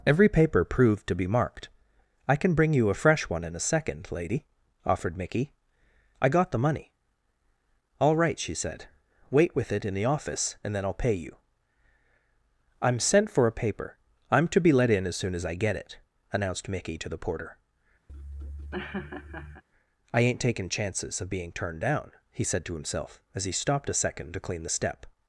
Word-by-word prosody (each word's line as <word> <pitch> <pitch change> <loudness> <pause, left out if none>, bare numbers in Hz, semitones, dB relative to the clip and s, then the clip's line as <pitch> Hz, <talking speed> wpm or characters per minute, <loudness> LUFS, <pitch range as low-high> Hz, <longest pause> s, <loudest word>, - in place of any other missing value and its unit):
Every 180 +10 +8
paper 160 -3 +5
proved 110 -6 +3
to - - 0
be 90 0 -2
marked. 120 +5 -1 0.6
"I 130 - +6
can 180 +3 +2
bring 155 0 +5
you 120 -7 +4
a 95 - +1
fresh 155 -1 +4
one 85 -1 -3
in 85 0 -8
a 85 - -1
second, 155 - -2
lady," 85 -1 -5 0.4
offered - - -1
Mickey. - - -4 0.7
"I 130 - +6
got 180 +4 +3
the 120 - -1
money." 150 +2 -1 1.1
"All 150 +4 +5
right," 165 -2 +2
she - - -4
said. - - -5 0.4
"Wait 150 +6 +5
with 120 -6 -1
it 105 - -2
in 100 -3 -4
the 100 +1 -2
office 150 -1 -1
and 105 - -4
then 100 -1 -2
I'll 95 - -2
pay 120 -4 0
you." 80 -7 -8 1.5
"I'm 125 -1 +2
sent 205 - +5
for 125 - +4
a 115 - +3
paper. 105 -4 -5 0.3
I'm 160 +4 +6
to 195 - +4
be 170 -2 +7
let 125 -3 +5
in 95 -3 +3
as 85 - -3
soon 95 -3 -3
as 85 - -5
I 85 -2 -4
get 105 0 0
it," - - -12 0.3
announced 95 -1 -3
Mickey 90 -4 -6
to - - -8
the - - -8
porter. - - -7 2.6
"I 120 - +5
ain't 120 0 +3
taking 105 -8 -1
chances - - -3
of 90 - -8
being 90 -4 -6
turned 85 -5 -7
down," - - -1 0.2
he - - -4
said - - -1
to 90 - -6
himself, 75 -3 -7
as 95 0 -3
he 95 - -4
stopped 140 0 0
a - - -2
second - - -1
to - - -7
clean 85 -2 -7
the 85 - -9
step. - - -2
115 Hz, 190 wpm, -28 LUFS, 90-145 Hz, 2.6 s, Every